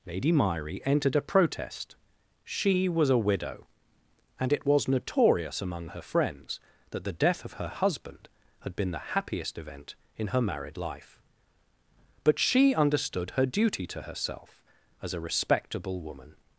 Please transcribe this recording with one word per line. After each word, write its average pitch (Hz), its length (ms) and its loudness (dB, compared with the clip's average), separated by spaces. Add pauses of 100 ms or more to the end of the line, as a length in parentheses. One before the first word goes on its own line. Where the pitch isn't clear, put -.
Lady 95 240 0
Myrie 90 540 2
entered 139 300 2
a 147 60 4
protest. - 720 0 (480)
She 185 460 0
was 165 220 2
a 127 80 6
widow; 95 480 0 (720)
and 127 120 0
it 143 140 0
was 143 220 4
notorious 131 760 2
among 87 280 -6
her 87 120 -10
friends 104 580 -2 (300)
that 92 140 -8
the 95 100 -4
death 165 320 0
of - 80 -8
her 85 140 -6
husband - 600 -4 (340)
had 95 140 -8
been 95 160 -2
the - 200 -8
happiest - 480 -4
event 73 360 -12 (220)
in 107 100 -2
her 127 140 0
married 73 380 -4
life. 80 400 -8 (1040)
But 151 140 4
she 269 360 4
understood 143 580 2
her 131 140 2
duty 190 420 0
to - 140 -8
herself - 560 -8 (440)
as 90 100 -4
a 87 80 -4
respectable 92 800 -2
woman. 71 360 -12 (240)